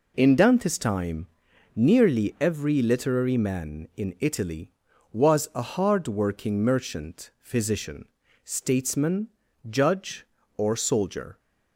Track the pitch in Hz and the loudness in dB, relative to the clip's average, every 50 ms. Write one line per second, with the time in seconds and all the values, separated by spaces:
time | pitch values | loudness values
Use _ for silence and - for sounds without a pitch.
0 | _ _ _ - 131 139 135 131 185 240 254 240 - 180 - - - 117 101 92 | _ _ _ 4 6 6 6 6 6 6 6 4 2 -2 -4 -2 -2 -2 0 0
1 | 87 85 82 80 92 _ _ _ _ _ _ _ _ _ _ 110 113 147 226 262 | -2 -4 -6 -8 -10 _ _ _ _ _ _ _ _ _ _ 2 4 4 6 6
2 | 240 190 131 110 104 98 - _ 143 175 165 147 143 147 151 139 120 113 120 123 | 4 4 4 0 -2 -2 -2 _ -2 -2 -2 -2 -2 0 0 2 2 2 2 0
3 | - 139 127 127 127 127 127 120 107 98 95 90 80 76 76 78 78 - _ - | 0 -2 -2 0 0 0 0 0 0 0 -2 -4 -6 -8 -10 -12 -12 -14 _ -6
4 | 104 95 87 _ 135 151 151 - 101 85 82 80 90 - _ _ _ _ _ _ | -6 -6 -4 _ -4 -4 -2 -4 -4 -6 -6 -10 -12 -16 _ _ _ _ _ _
5 | _ _ - 107 135 156 156 151 147 - - 131 120 - - - 185 202 208 196 | _ _ -2 2 4 4 4 2 0 -4 -8 -8 -8 -6 -4 -2 0 0 0 0
6 | 156 - 104 104 104 101 98 - - 110 104 101 107 120 131 127 - - - 82 | -2 -4 -2 0 -2 -2 -2 -4 -4 -4 -2 0 2 0 0 0 -2 -6 -10 -10
7 | 78 82 - - - - _ _ _ - - 120 110 107 107 - - - 73 71 | -10 -12 -14 -18 -20 -20 _ _ _ -4 -4 -2 0 0 -2 -4 -4 -12 -14 -14
8 | - _ _ _ _ _ _ _ _ - - - _ 139 131 131 131 - - 139 | -18 _ _ _ _ _ _ _ _ -10 -10 -6 _ 0 0 0 0 -2 -2 -2
9 | 143 160 180 196 220 - _ _ _ _ _ _ - 113 107 131 139 156 190 190 | 0 0 -2 -4 -6 -8 _ _ _ _ _ _ -18 -6 0 2 2 2 2 -2
10 | - - - - - _ _ _ _ _ _ - 104 104 113 - - - 131 110 | -6 -14 -16 -16 -20 _ _ _ _ _ _ -2 -2 0 0 -2 -2 0 0 0
11 | 101 87 - 69 62 - - _ _ _ _ _ _ _ _ | 0 -2 -4 -10 -10 -12 -18 _ _ _ _ _ _ _ _